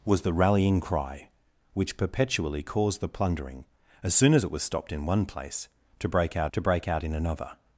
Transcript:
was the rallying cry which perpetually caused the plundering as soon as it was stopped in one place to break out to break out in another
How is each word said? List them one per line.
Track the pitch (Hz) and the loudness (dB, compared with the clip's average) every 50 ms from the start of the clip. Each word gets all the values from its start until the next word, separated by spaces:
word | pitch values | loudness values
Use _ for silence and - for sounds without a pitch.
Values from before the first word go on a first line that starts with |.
| _ | _
was | 107 101 90 | 2 2 2
the | - 98 82 | 2 0 2
rallying | 85 90 98 104 98 95 98 98 90 | 4 4 6 6 4 4 4 4 2
cry | - - 98 76 69 67 71 71 - _ _ _ _ _ _ _ _ _ _ | 2 0 -2 -2 -2 -4 -10 -14 -16 _ _ _ _ _ _ _ _ _ _
which | 98 95 - - | -4 -2 -2 -2
perpetually | - 98 92 - - 131 127 - - 82 73 73 76 | -4 -4 -4 0 -2 -2 0 0 -4 -4 -4 -4 -6
caused | 73 - - 107 104 104 95 - | -8 -4 -2 0 0 0 0 -2
the | - | -6
plundering | 82 - - 101 90 87 76 69 65 65 65 - _ _ _ _ _ _ _ - | -8 -4 -2 0 0 0 -2 -4 -10 -12 -14 -18 _ _ _ _ _ _ _ 0
as | 92 - | 2 4
soon | - 135 143 156 | 6 6 6 6
as | 139 98 | 6 4
it | 85 | 2
was | 78 76 - | -4 -6 -4
stopped | - - 78 - - | -4 -4 -6 -6 -6
in | - 76 73 | -6 -4 -2
one | 78 95 104 98 | 0 0 0 0
place | 71 - 73 69 71 - - - _ _ _ _ _ _ _ | -2 -6 -10 -10 -10 -10 -12 -12 _ _ _ _ _ _ _
to | - 92 | -6 0
break | - 90 85 82 - | 2 2 0 0 0
out | 90 78 76 | -2 -2 -2
to | - - | -2 -2
break | 85 95 90 87 - | 0 2 0 0 0
out | 95 82 78 | -2 -2 -2
in | 78 78 78 | -2 -4 -4
another | 78 82 85 80 76 65 - - _ _ _ _ | -2 -2 -2 -4 -6 -8 -14 -14 _ _ _ _